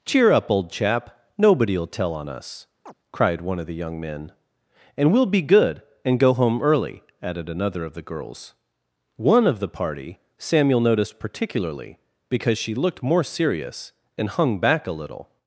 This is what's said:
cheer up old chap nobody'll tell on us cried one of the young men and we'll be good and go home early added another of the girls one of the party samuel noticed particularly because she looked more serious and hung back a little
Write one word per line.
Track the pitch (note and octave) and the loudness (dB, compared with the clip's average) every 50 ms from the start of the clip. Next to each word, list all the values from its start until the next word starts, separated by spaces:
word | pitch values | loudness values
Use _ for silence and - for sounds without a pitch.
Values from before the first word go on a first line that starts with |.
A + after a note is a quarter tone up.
| _ | _
cheer | - - C4+ B3 A3 | 0 2 4 6 6
up | D#3+ A#2 - - | 6 4 4 2
old | G#2+ G2 F2+ E2+ | 0 0 0 -2
chap | - - A2 G2+ A2+ A#2+ - - _ _ _ _ _ | -4 -2 0 0 0 0 -4 -8 _ _ _ _ _
nobody'll | - G#3 G#3+ F#3+ C3+ A#2 G2+ G2 F2+ E2 | 4 6 6 6 6 4 2 2 -2 -2
tell | D#2+ - - G2 F2 D#2+ | -4 -4 -4 -2 -2 -2
on | D2+ D2 | -6 -8
us | D2 C2+ B1 - - - - - _ _ _ _ - - _ _ _ | -10 -10 -12 -12 -16 -18 -18 -20 _ _ _ _ -20 -20 _ _ _
cried | - - B2 F#2 E2+ E2 | 0 2 2 2 2 -2
one | E2+ F#2 F#2 F2 | -4 -6 -6 -6
of | E2 | -6
the | D#2+ E2 | -8 -8
young | E2 E2+ E2 E2 | -8 -8 -8 -8
men | E2 E2 D#2 D2+ D2 D2+ D2+ _ _ _ _ _ _ _ _ _ _ _ _ _ | -8 -8 -8 -10 -10 -12 -14 _ _ _ _ _ _ _ _ _ _ _ _ _
and | - C#3+ D3+ | 0 2 2
we'll | F#3+ B3+ C4 | 4 4 2
be | G3 F#3 F#3+ | 2 0 -2
good | D3+ C3 F#3 G#3 D3+ E2+ D#2 - _ _ _ _ _ | 2 4 4 4 4 2 -2 -8 _ _ _ _ _
and | C3 B2+ A#2+ | 0 2 4
go | C3+ C3 B2+ | 4 4 4
home | A#2 B2+ A#2 A2+ A#2+ | 4 2 2 2 0
early | - D3 D#3 C3 F2+ B1+ - - _ _ _ _ | 0 0 0 0 0 -4 -8 -14 _ _ _ _
added | - F#2 F2 E2+ E2 | -10 -8 -8 -6 -8
another | D#2+ E2 F2 G2 G2+ F2 F2 E2 | -8 -4 -4 -4 -4 -2 -4 -8
of | D#2 D2+ | -8 -10
the | E2+ | -14
girls | D#2+ - E2 D#2 C2 A1+ A#1+ - - - _ _ _ _ _ _ _ _ _ _ _ _ _ | -12 -10 -10 -10 -10 -12 -14 -18 -20 -20 _ _ _ _ _ _ _ _ _ _ _ _ _
one | - A2 C#3 G#3 B3 A3+ | -2 2 4 4 6 4
of | F#3 A#2 G2 | 4 2 0
the | G2+ F2 | -4 -6
party | - - F#2 D#2+ D2+ C#2+ C2+ D#2 G2 _ _ _ _ | -4 -4 -4 -4 -4 -6 -10 -12 -14 _ _ _ _
samuel | _ - - E3 D#3 C#3+ C#3 C3 A#2+ | _ -6 0 2 2 4 4 4 4
noticed | A#2 A#2 A2+ G#2+ G#2 - - | 4 4 4 2 0 -2 -4
particularly | _ - G#2 - - A3+ - - A#2+ F#2 E2 D2 C2+ A#1 G#1+ - _ _ _ _ _ _ _ | _ -12 -10 -6 -6 -8 -4 -4 -4 -4 -4 -6 -10 -12 -16 -18 _ _ _ _ _ _ _
because | B2+ A#2 - B2 A2+ | -6 -2 0 0 0
she | - - A#2 G#2+ | 0 -2 -6 -4
looked | A#2+ D#3+ F#3 - - | -2 -2 -4 -4 -4
more | B2+ B2+ D#3+ F3+ D3 | -2 0 0 0 0
serious | - - - E3 D3 F#2+ D#2 C#2 B1+ - - - - _ _ _ _ _ | -2 -4 -2 -2 -2 -2 -4 -6 -10 -12 -14 -18 -18 _ _ _ _ _
and | - A2 G2+ | -6 -6 -4
hung | - - E3 C3 G#2+ F2+ | 0 0 0 0 0 0
back | A2 A#2+ D3+ D#3 - | 0 0 0 0 -2
a | F#2+ | -8
little | E2+ D#2 D2+ D2 A1+ G1+ - _ _ _ _ | -8 -8 -8 -10 -12 -16 -18 _ _ _ _